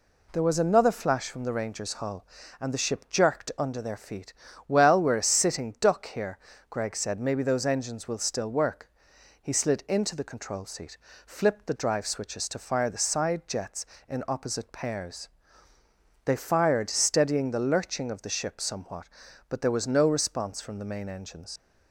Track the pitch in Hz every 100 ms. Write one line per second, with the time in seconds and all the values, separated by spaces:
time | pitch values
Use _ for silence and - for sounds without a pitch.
0 | _ _ _ 165 165 160 165 214 233 -
1 | 160 131 - 127 123 117 110 107 104 -
2 | 107 95 _ - - - 135 131 - 131
3 | _ - 170 - - - 139 123 110 104
4 | - 101 95 - - - - 139 143 180
5 | 156 113 - - 180 156 117 - 208 -
6 | - - 101 95 - - _ 120 110 -
7 | 110 101 127 135 131 131 131 135 123 113
8 | - 113 - - 110 131 147 - - _
9 | _ - - _ - 135 151 135 - 196
10 | 208 151 135 117 - 98 95 - 82 -
11 | - - - - 208 208 - 143 123 107
12 | - - 104 - - 120 - 127 123 95
13 | - 156 160 170 - 123 95 - - -
14 | _ 131 - 131 - - - - 127 107
15 | 87 - - _ _ - _ _ _ _
16 | _ _ - 131 - 165 165 123 107 -
17 | - 160 147 147 131 117 127 170 180 -
18 | 127 104 101 - 104 - - 98 87 87
19 | - - - - _ 127 127 117 107 135
20 | 156 151 - 127 101 101 - 104 101 104
21 | 98 95 95 82 - - _ _ _